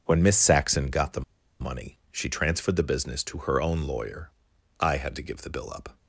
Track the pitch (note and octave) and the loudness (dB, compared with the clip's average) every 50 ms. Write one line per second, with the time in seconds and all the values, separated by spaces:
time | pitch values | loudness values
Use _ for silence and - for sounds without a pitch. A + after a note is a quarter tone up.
0 | _ - E2+ E2 F2 G2+ G2+ - - - D#2+ C#2+ - - - D#2+ C#2 C2+ B1+ D2+ | _ 4 4 6 6 6 6 6 6 6 6 4 4 2 0 0 0 0 0 -2
1 | D2 D2 - D2 C2 _ _ _ _ _ _ _ B1 C2 B1+ B1 - C2 - _ | -2 -2 -4 -8 -8 _ _ _ _ _ _ _ -8 -6 -6 -8 -10 -14 -18 _
2 | _ _ - - - - - - D#2 D#2 E2 - - - F#2 F2 C#2 C2+ C2+ B1+ | _ _ -10 -6 -6 -6 -2 0 0 0 0 0 0 0 2 2 2 2 0 -2
3 | - - B1 C#2 - - - D#2 - - C2+ C2 D2+ E2 E2 E2 D2+ C#2 C2+ A#1 | -2 -6 -6 -6 -8 -6 -8 -6 -2 0 0 2 2 2 0 0 -2 -2 -4 -6
4 | A1 G#1+ G1+ - D#2+ - _ _ _ _ _ _ _ _ _ _ E2 E2 D2 C#2 | -6 -8 -10 -12 -14 -16 _ _ _ _ _ _ _ _ _ _ 0 0 0 0
5 | C2+ C#2+ - - C#2 - - - - - - B1+ - A#1 - - - - - _ | -2 -6 -8 -8 -10 -10 -12 -10 -10 -10 -8 -8 -8 -8 -10 -12 -12 -14 -18 _
6 | _ | _